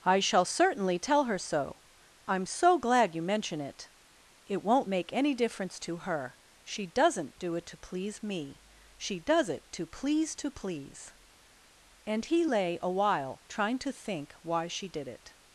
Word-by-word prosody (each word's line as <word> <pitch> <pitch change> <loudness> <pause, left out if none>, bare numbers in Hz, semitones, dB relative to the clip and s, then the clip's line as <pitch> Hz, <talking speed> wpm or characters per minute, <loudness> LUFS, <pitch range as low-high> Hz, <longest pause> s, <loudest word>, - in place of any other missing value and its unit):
"I 185 +1 +6
shall 190 -2 +5
certainly 195 - +3
tell 290 - +4
her 215 -6 0
so; - - -3 0.5
I'm 190 -2 0
so 355 - +6
glad 240 - +5
you 165 - -4
mention 190 -3 -1
it." 135 - -11 0.6
"It 190 -3 -3
won't 240 +3 +4
make 185 -3 -1
any 275 +7 +3
difference 230 -7 -2
to 170 0 -5
her; 160 -8 -5 0.3
she 210 - -5
doesn't 290 - +2
do 175 -2 -3
it 170 - -5
to 175 - -14
please 195 +7 -7
me. 175 -10 -7 0.3
She 200 -4 -4
does 315 - +3
it - - -7
to 170 -4 -6
please 305 - 0
to 290 -2 -5
please" 170 - -10 0.9
And 215 +1 -2
he 335 +1 +3
lay 195 - +1
a 180 - -1
while 185 -8 +1
trying 220 +3 0
to 275 0 -4
think 175 - -8
why 165 0 -1
she 190 +2 -5
did 150 -5 -8
it. 120 - -15
195 Hz, 175 wpm, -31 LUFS, 170-245 Hz, 0.9 s, I